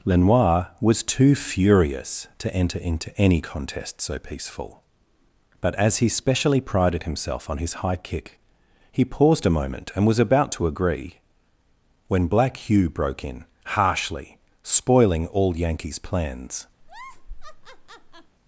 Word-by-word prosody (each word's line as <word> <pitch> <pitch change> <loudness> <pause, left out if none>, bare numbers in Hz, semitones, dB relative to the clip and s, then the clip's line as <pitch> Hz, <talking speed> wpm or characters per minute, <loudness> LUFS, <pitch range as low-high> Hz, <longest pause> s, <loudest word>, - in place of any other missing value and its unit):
LeNoir 90 -1 +4
was 115 0 +3
too 140 +1 +5
furious 95 - +1
to - - -5
enter 90 -2 -1
into 85 -2 -6
any 95 -5 +5
contest - - -9
so - - -2
peaceful, - - -11 0.8
but - - -1
as 105 +2 +3
he 115 - +2
specially 135 +4 +2
prided 90 -7 0
himself 80 -5 -6
on - - -5
his 85 +2 -5
high 90 -1 -2
kick, 90 - -11 0.5
he 130 - +3
paused 155 +4 +3
a 85 - +3
moment 70 -4 -6
and 100 +3 +3
was 110 +2 +2
about 135 +4 +3
to 85 - -1
agree 85 +1 -4 0.9
when 90 -2 0
Black 125 +8 +1
Hugh 105 -8 +2
broke 70 - -5
in, - - -11 0.2
harshly, - - -1 0.2
spoiling 105 -10 +4
all 95 -3 0
Yankee's 85 -1 -5
plans. 65 -8 -6
95 Hz, 130 wpm, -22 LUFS, 85-120 Hz, 0.9 s, too